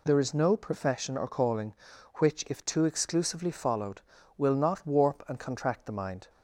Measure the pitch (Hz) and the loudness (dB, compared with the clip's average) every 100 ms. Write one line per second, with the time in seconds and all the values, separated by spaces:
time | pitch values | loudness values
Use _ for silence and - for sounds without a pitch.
0 | 156 143 131 151 165 214 - 220 143 123 | 4 2 2 2 2 2 -2 -2 -2 -2
1 | - 131 123 - 123 110 107 - - - | -4 -6 -4 0 0 0 -4 -10 -20 -20
2 | - - 156 - - 135 - 156 160 - | -20 0 0 2 -10 -8 -4 0 0 0
3 | - 165 175 165 175 - 131 110 101 95 | -2 0 -2 -4 -6 -2 -2 -2 -4 -8
4 | _ - - - 139 139 151 190 151 143 | _ -20 -20 0 2 4 2 0 0 4
5 | 143 - - 127 - 127 135 117 - 104 | 4 2 -10 -8 -6 -2 -2 -4 -6 -6
6 | 95 92 - _ | -6 -8 -14 _